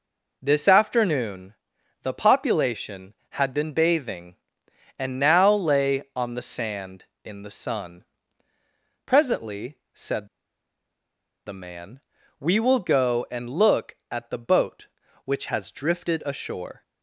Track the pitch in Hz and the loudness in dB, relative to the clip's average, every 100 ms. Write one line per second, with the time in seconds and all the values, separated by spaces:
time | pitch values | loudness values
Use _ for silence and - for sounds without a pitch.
0 | _ _ _ _ 135 147 - 190 214 240 | _ _ _ _ 0 4 6 6 4 0
1 | 202 143 113 95 95 _ _ _ _ _ | 2 0 -2 -6 -14 _ _ _ _ _
2 | 131 - 214 262 262 175 131 113 - 95 | -8 2 4 4 2 2 2 -2 -8 -10
3 | 95 _ _ - 135 135 156 143 165 165 | -14 _ _ -4 -2 0 -2 2 2 2
4 | 120 90 87 90 _ _ _ _ _ - | -2 -10 -12 _ _ _ _ _ _ -8
5 | 131 131 143 175 196 208 165 139 139 135 | -6 0 4 6 6 4 2 2 2 0
6 | - - 123 120 - - 110 104 95 95 | -4 -6 -4 -4 -4 -2 -4 -4 -8 -14
7 | - _ - 101 101 - 135 110 87 87 | -20 _ -14 -12 -12 -8 -6 -6 -6 -16
8 | _ _ _ _ _ _ _ _ _ _ | _ _ _ _ _ _ _ _ _ _
9 | - 269 269 214 110 101 120 - _ - | 2 4 4 -4 -4 -6 -8 -12 _ -10
10 | - 113 101 _ _ _ _ _ _ _ | -4 -4 -6 _ _ _ _ _ _ _
11 | _ _ _ _ - 98 90 87 87 127 | _ _ _ _ -12 -12 -12 -12 -14 -18
12 | _ _ _ _ 143 202 233 262 180 139 | _ _ _ _ -2 0 2 0 2 2
13 | 127 120 - 123 120 147 214 131 - _ | 2 -2 -4 -8 -6 2 4 4 -2 _
14 | _ 120 - 120 117 180 101 - - _ | _ -8 -6 -10 2 2 2 -6 -20 _
15 | _ _ - 139 - 117 95 - 151 175 | _ _ -4 -4 -2 -4 -4 -6 -4 -2
16 | - 160 147 - - 101 90 - _ _ | -2 -2 -4 -6 -8 -8 -8 -12 _ _